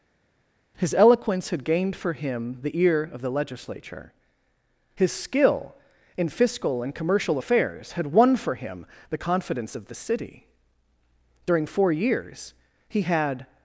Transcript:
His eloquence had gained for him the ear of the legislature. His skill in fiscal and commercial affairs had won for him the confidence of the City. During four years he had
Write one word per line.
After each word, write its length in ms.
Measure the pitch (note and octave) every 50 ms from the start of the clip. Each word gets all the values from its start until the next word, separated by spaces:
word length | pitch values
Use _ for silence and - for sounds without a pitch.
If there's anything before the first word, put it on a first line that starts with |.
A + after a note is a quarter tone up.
| _ _ _ _ _ _ _ _ _ _ _ _ _ _ _
His 180 | - F#3 D3+ -
eloquence 560 | - G3+ A#3 A#3+ A#3 - A3 F#3+ F#3 F3+ -
had 140 | F3+ D3 C3
gained 320 | D3+ D#3+ F3+ F#3 G3 F#3
for 160 | - - F3+
him 460 | D#3 A#2+ D3 C#3 B2 A#2 A#2 A#2+ B2+ B2
the 160 | B2 D3 - E3
ear 300 | F3+ F3+ E3 D3+ D#3 D#3+
of 100 | - B2
the 80 | B2 B2
legislature. 800 | B2+ C#3+ D3 - B2+ A#2+ - - G2+ - - - - D#2 - - _ _ _ _ _ _ _ _ _ _ _ _ _ _ _ _ _
His 180 | - F#3+ F3
skill 640 | - - - - - C#4 D4 G3+ A2+ E2+ - - - - _ _ _ _ _ _ _ -
in 100 | F3 D3+
fiscal 540 | - - A#3+ A#3 - - - D#3 C3 A#2+
and 120 | A#2+ C3+ C#3+
commercial 440 | - D#3 E3 F#3+ G#3 - - D#3
affairs 580 | C3+ - - A#3+ A3+ C#3+ F#2+ E2+ D#2+ - - -
had 200 | F3 E3 C#3+ C#3+
won 220 | G#3 A#3+ C4 C4
for 200 | A3 - E3 B2+
him 300 | - C3+ G2 F#2 F2+ E2 - - - - _
the 80 | -
confidence 580 | D#3 - E3+ F3+ F#3 - - B2+ B2 A2 G#2+ -
of 140 | A#2 G2 -
the 60 | A#2
City. 520 | - - - - - A2+ - - - _ _ _ _ _ _ _ _ _ _ _ _ _ _ _ _ _ _ _ _ _
During 200 | - F3 D#3+ D#3
four 260 | C#3+ - G3+ G3 F#3
years 600 | D#3 D#3 G3+ C4 A3 G2+ E2+ - - - - - _ _ _ _ _ _ _ _
he 140 | - G#3+
had 460 | F3+ E3 F3 D#3+ D3+ C#3+ C3+ B2+ C3+ _ _ _